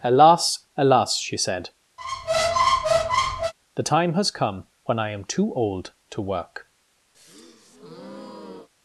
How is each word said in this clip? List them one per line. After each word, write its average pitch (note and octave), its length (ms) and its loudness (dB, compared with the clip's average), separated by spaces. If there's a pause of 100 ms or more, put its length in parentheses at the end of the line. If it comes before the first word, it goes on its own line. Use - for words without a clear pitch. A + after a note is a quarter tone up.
"Alas! D3+ 600 6 (120)
alas!" C3 400 4
she - 200 -6
said, F#2 320 -4 (2000)
"the - 80 -4
time D#3+ 340 0
has F#3+ 160 0
come G2 360 -4 (180)
when A2+ 160 -2
I G#2+ 100 -4
am G2+ 140 -8
too G#3 300 -2
old G2 380 -4 (200)
to A2 100 -8
work. F#2 460 -6 (2250)